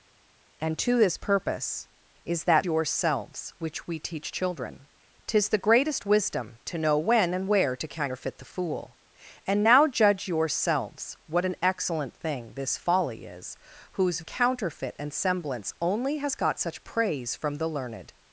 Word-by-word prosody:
And 160 Hz, 0 st, -2 dB
to 245 Hz, 0 st, +2 dB
this 200 Hz, -7 st, +4 dB
purpose 200 Hz, -1 st, -1 dB, 0.4 s
is 170 Hz, -2 st, -2 dB
that 165 Hz, 0 st, +5 dB
yourselves 160 Hz, -3 st, -1 dB
which 160 Hz, -2 st, -6 dB
we 165 Hz, -2 st, -4 dB
teach 155 Hz, 0 st, -6 dB
children, 180 Hz, -6 st, -5 dB, 0.4 s
"'Tis 210 Hz, -2 st, +3 dB
the 215 Hz, -, +3 dB
greatest 235 Hz, +7 st, +4 dB
wisdom 205 Hz, -, +1 dB
to 170 Hz, -, -5 dB
know 155 Hz, -2 st, +3 dB
when 190 Hz, +1 st, +3 dB
and 185 Hz, +1 st, -2 dB
where 190 Hz, -11 st, +3 dB
to 155 Hz, -, -5 dB
counterfeit 140 Hz, -4 st, -5 dB
the -, -, -14 dB
fool." 180 Hz, -4 st, -6 dB, 0.5 s
And 200 Hz, +2 st, +2 dB
now 250 Hz, +8 st, +8 dB
judge 205 Hz, -8 st, +3 dB
yourselves 160 Hz, -, -1 dB
what 175 Hz, +3 st, 0 dB
an 185 Hz, -1 st, -1 dB
excellent 170 Hz, -6 st, 0 dB
thing 135 Hz, -8 st, -6 dB
this 135 Hz, -1 st, -2 dB
folly 175 Hz, -10 st, 0 dB
is, 90 Hz, +1 st, -10 dB, 0.4 s
whose 180 Hz, -3 st, +1 dB
counterfeit 245 Hz, 0 st, -1 dB
and 145 Hz, 0 st, -7 dB
semblance 155 Hz, -, -2 dB
only 235 Hz, -, 0 dB
has 285 Hz, -1 st, -2 dB
got -, -, 0 dB
such -, -, -3 dB
praise 150 Hz, -, -1 dB
from 150 Hz, -1 st, -4 dB
the 160 Hz, +2 st, -2 dB
learned. 130 Hz, -7 st, -7 dB
170 Hz, 155 wpm, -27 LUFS, 150-205 Hz, 0.5 s, now